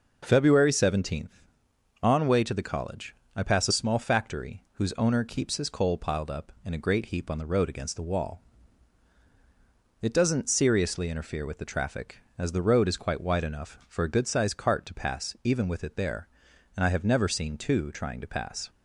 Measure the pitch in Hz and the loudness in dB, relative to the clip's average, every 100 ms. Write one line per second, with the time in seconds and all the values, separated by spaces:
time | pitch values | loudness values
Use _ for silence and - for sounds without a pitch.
0 | _ _ - 127 147 143 147 139 98 98 | _ _ 2 6 8 6 6 4 2 2
1 | 90 78 - _ _ _ _ _ _ _ | 0 -4 -8 _ _ _ _ _ _ _
2 | 110 143 147 123 113 95 - 71 62 - | 2 4 4 4 4 -2 -4 -6 -6 -10
3 | - _ _ - 98 98 - - 110 117 | -16 _ _ -6 2 2 2 0 0 0
4 | - 113 - 76 64 - _ - 98 - | 2 0 0 -8 -8 -12 _ -4 -4 2
5 | 113 120 113 - 131 - 147 - 92 87 | 2 2 -2 -6 -6 -6 -6 0 0 0
6 | - 78 76 73 - - - 82 92 104 | -2 -4 -4 -8 -10 -14 -8 -4 0 0
7 | - 87 80 78 78 95 80 67 69 - | 0 -6 -4 -6 0 0 0 -4 -8 -8
8 | 82 95 71 - _ _ - _ _ _ | -4 -4 -4 -10 _ _ -20 _ _ _
9 | _ _ _ _ _ _ _ _ _ _ | _ _ _ _ _ _ _ _ _ _
10 | 113 165 175 151 - - 131 110 87 - | 0 2 2 2 -2 2 4 4 2 -2
11 | 85 80 78 78 73 - 73 - 67 - | -4 -4 -6 -6 -6 -8 -6 -4 -4 -6
12 | - - _ - 87 90 92 120 92 82 | -12 -16 _ -6 -2 0 4 6 4 0
13 | - 76 87 87 80 73 78 - _ - | -4 -4 0 0 0 -6 -10 -14 _ -4
14 | 82 113 127 131 104 - - 98 - - | 0 0 0 0 0 0 0 0 -4 -6
15 | 71 65 - - 117 123 92 85 - - | -6 -4 -10 -4 -2 0 0 -2 -6 -4
16 | 92 55 - _ _ _ _ - 92 90 | -4 -4 -10 _ _ _ _ 0 2 2
17 | 101 127 95 - 78 76 - 101 73 - | 2 2 2 0 -4 -6 0 0 -2 -8
18 | 69 62 - - 50 - - _ | -8 -8 -6 -6 -6 -10 -14 _